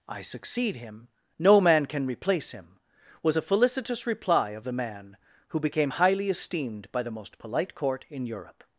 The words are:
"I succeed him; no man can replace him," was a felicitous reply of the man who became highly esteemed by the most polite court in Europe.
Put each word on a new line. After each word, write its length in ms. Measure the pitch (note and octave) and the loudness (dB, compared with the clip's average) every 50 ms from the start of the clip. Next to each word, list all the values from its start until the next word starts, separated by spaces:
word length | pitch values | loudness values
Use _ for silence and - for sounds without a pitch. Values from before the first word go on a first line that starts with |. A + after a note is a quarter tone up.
| _ | _
"I 140 | - A2 G#2 | -12 -10 -6
succeed 560 | G2 - - B2 - - - A#3+ B3 A3+ D3+ | -6 -6 -6 -2 -2 -2 0 0 -2 -2 -4
him; 320 | A#2 A#2+ A2 G#2+ A2 A#2+ _ _ _ _ _ _ | -6 -10 -12 -14 -16 -18 _ _ _ _ _ _
no 240 | - E3 F#3+ G#3 G3+ | 2 6 8 8 8
man 240 | F#3 F3 D#3+ D#3 C#3+ | 8 6 4 4 2
can 220 | - - D3 C3+ | 0 -4 -4 -2
replace 440 | C3 B2 _ - F#3+ F#3+ D#3+ - - | -4 -4 _ 0 0 0 0 -2 -6
him," 280 | - G2+ F2 E2+ _ _ _ _ _ _ _ - - _ | -8 -10 -14 -18 _ _ _ _ _ _ _ -20 -20 _
was 160 | - D#3+ D3 | 0 2 2
a 60 | D#3+ | 2
felicitous 680 | D#3 - G3 G#3+ A#3+ B3 - C4+ A3 - B3 - - | 2 2 4 4 4 2 2 -2 -4 -4 -6 -4 -2
reply 440 | A#3+ A3 A3+ - - E3+ D3 A#2 G#2 | -4 -4 -4 0 2 2 2 2 0
of 140 | G#2+ A2 A2+ | -6 -8 -6
the 100 | B2+ B2 | -4 -4
man 440 | B2+ B2 A2+ G#2 G2+ G2+ G2+ G#2 _ _ _ _ _ _ _ | -4 -4 -6 -8 -12 -16 -18 -20 _ _ _ _ _ _ _
who 100 | - D#3 | -4 -2
became 340 | C#3+ D3+ - D#3 D3 C#3 | -2 0 0 0 0 0
highly 380 | - - F3 F#3+ G3 G3 G3+ G3+ | 2 2 4 4 4 2 -2 -2
esteemed 640 | F3+ - - - - E3 C#3 A#2+ G#2+ G#2 G2+ - | -2 -2 -2 -2 -2 -4 -4 -4 -6 -10 -12 -6
by 100 | - B2 | -4 -4
the 100 | A#2 A#2 | -4 -4
most 280 | A2 A2 G2+ - - _ | -8 -8 -10 -12 -14 _
polite 360 | - A2 A2 C#3+ F#3 F#3 - | -10 -4 -2 -2 -2 -4 -6
court 300 | - D3+ C3+ C3 B2+ - _ | -4 -2 -2 -2 -4 -8 _
in 180 | D3+ C3+ B2+ | -8 -6 -6
Europe. 380 | A#2 A2+ G2+ F2 - _ _ - _ _ | -4 -6 -8 -8 -12 _ _ -20 _ _